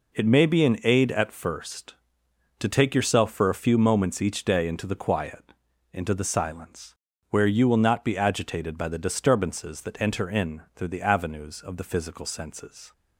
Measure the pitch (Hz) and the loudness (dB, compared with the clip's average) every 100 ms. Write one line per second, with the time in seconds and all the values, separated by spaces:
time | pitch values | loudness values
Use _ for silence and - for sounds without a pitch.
0 | _ - 110 135 160 165 147 110 113 127 | _ -2 4 6 6 4 4 2 4 4
1 | 127 104 - - 90 76 - - - _ | 4 0 -4 -4 -6 -6 -12 -16 -18 _
2 | _ _ _ _ _ _ 110 - 135 135 | _ _ _ _ _ _ -2 2 2 2
3 | - 120 107 - 95 98 123 117 110 107 | 4 4 2 2 0 2 2 4 4 4
4 | 92 - 101 - - 92 85 82 92 95 | 0 -2 -4 -2 0 0 0 -6 -8 -6
5 | - 82 73 - _ _ _ _ _ 92 | -2 -2 -4 -14 _ _ _ _ _ -8
6 | 90 95 95 - 80 82 82 - - _ | -4 -4 -2 -2 -4 -8 -18 -20 -20 _
7 | _ _ _ 104 104 104 127 117 113 117 | _ _ _ 2 2 4 4 4 4 2
8 | 117 95 101 101 87 87 80 80 82 82 | -2 0 0 0 -6 -6 -8 -6 -6 -4
9 | 90 - 139 120 90 - 80 78 98 - | -4 -2 2 2 0 -6 -12 -12 -12 -4
10 | 104 101 90 104 85 78 - - 90 90 | -4 -2 -2 -2 -2 -8 -18 -10 -8 -4
11 | 101 101 82 78 76 - - 90 92 90 | 0 0 0 -10 -14 -14 -12 -12 -4 -4
12 | 82 - - - 80 - - - - _ | -4 -12 -12 -10 -12 -14 -18 -20 -20 _
13 | _ | _